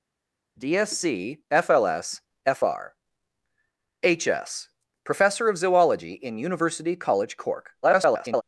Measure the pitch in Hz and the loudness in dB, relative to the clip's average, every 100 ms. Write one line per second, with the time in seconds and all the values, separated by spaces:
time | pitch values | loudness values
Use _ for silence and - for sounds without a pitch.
0 | _ _ _ _ _ _ 135 180 208 - | _ _ _ _ _ _ -2 -2 -2 -2
1 | 175 101 101 151 _ 151 151 151 98 80 | -2 -4 -6 -10 _ 0 4 4 4 -2
2 | - - _ _ 135 131 98 53 50 _ | -6 -14 _ _ -2 0 -2 -2 -12 _
3 | _ _ _ _ _ _ _ _ _ _ | _ _ _ _ _ _ _ _ _ _
4 | 185 170 123 76 - - - _ _ _ | 0 2 0 -2 -6 -14 -14 _ _ _
5 | - 147 196 202 226 180 185 180 165 98 | -8 2 2 2 -2 0 2 4 4 2
6 | 85 92 127 110 156 175 165 - 160 180 | -4 -12 -10 -8 -6 -2 -2 -2 -6 -4
7 | 156 98 110 - - - - _ 160 185 | 0 0 0 -6 -6 -6 -10 _ 2 4
8 | 160 110 123 117 | 4 2 -2 -4